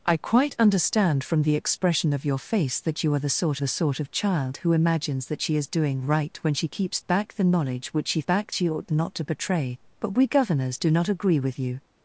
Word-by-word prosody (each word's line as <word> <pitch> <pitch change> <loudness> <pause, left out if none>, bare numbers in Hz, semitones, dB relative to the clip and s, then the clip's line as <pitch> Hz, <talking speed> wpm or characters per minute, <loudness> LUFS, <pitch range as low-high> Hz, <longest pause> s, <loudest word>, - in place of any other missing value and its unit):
I 170 -1 +3
quite 255 - +2
understand 195 - +3
from 155 0 +1
the 150 0 +2
expression 165 0 +1
of 140 0 -3
your 135 -2 0
face 155 - -1
that 160 0 -3
you 155 -2 +2
are 145 - +1
the 145 +1 -3
sort 145 -1 0
the 140 -1 -2
sort 145 0 -1
of 145 - -5
child 150 -10 -1
who 170 -2 +1
imagines 160 -5 +1
that 150 - -5
she 155 - 0
is 145 -3 -1
doing 140 -5 -1
right 150 +1 0
when 155 -2 +1
she 155 - -1
keeps 185 +4 -3
back 195 +4 -1
the 200 - -1
knowledge 145 -9 0
which 155 -1 -2
she 160 - +1
back 185 +7 -1
she 175 - +1
ought 155 - -5
not 155 +2 0
to 160 - -4
betray; 145 -4 -2 0.2
but 225 - -4
we 255 +7 +4
governors 165 - +1
do 165 - +1
not 170 +3 +2
agree 185 -6 +2
with 135 0 -4
you. 130 -1 -4
155 Hz, 235 wpm, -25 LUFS, 140-180 Hz, 0.2 s, we